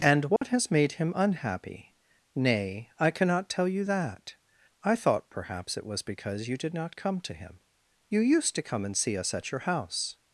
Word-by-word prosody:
"And 145 0 +7
what 225 +6 +3
has 250 -4 +2
made 145 -3 +5
him 165 +1 -1
unhappy? 185 - -2 0.4
"Nay, 110 -4 +1
I 160 -1 +6
cannot 180 +2 +2
tell 180 0 +1
you 190 +2 0
that. 195 -4 -3 0.5
I - - +4
thought - - +2
perhaps 90 0 -6
it - - -7
was 105 -2 -4
because 105 +2 -7
you 130 - -2
did 160 +4 -4
not 165 0 -6
come 195 -2 -2
to - - -7
him. - - -17 0.5
You 210 -1 +2
used 300 +8 +5
to 160 - -1
come 120 -8 -4
and 100 -1 -4
see 110 0 +2
us 90 - -1
at - - -5
your - - -3
house." - - -2
160 Hz, 195 wpm, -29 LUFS, -, 0.5 s, And